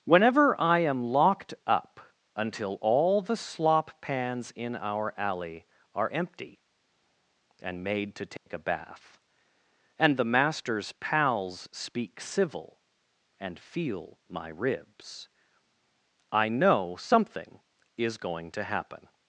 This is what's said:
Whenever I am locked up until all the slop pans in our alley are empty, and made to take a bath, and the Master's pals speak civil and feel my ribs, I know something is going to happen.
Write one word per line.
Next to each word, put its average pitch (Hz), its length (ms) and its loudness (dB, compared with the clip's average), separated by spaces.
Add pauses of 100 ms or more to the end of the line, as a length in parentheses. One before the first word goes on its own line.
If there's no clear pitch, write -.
Whenever 240 560 6
I 170 200 4
am 139 240 0
locked 147 500 2 (140)
up - 320 0 (360)
until 104 440 -4
all 165 420 2
the 208 140 -4
slop - 680 0
pans 123 540 -4
in 120 220 -6
our 104 400 -4
alley 90 480 -4 (280)
are 104 180 -2
empty, 139 480 -8 (1040)
and 90 200 -8
made 101 300 -4
to 101 120 -10
take - 280 -16
a 80 60 -10
bath, - 580 -8 (800)
and 151 180 4
the 123 100 2
Master's 123 680 0
pals 110 800 -2
speak - 480 -8
civil - 600 -4 (600)
and 92 180 -8
feel 110 640 -8 (100)
my 82 200 -10
ribs, 82 840 -6 (1040)
I 107 160 4
know 113 500 2
something 92 640 0 (360)
is 117 200 -2
going 82 340 -6
to 104 140 -6
happen. - 420 -6 (220)